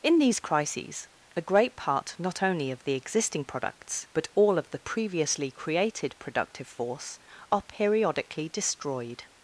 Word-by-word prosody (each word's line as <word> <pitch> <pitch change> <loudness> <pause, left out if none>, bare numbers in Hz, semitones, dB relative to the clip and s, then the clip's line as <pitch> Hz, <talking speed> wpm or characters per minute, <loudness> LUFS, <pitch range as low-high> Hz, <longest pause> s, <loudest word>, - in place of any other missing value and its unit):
In 325 +3 +7
these 255 -9 +6
crises 150 -2 -1 0.3
a 170 - -1
great 200 +7 +4
part 140 -1 -1
not 185 +1 -4
only 165 -9 +2
of 125 - -10
the 140 - 0
existing 155 - 0
products, - - -5
but 160 - -1
all 205 -3 +7
of 155 - -2
the - - -7
previously 160 - 0
created 175 +10 -1
productive - - -4
force, - - -7 0.3
are 205 -1 +4
periodically 205 -7 +1
destroyed. 135 - -3
175 Hz, 145 wpm, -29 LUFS, 145-210 Hz, 0.3 s, In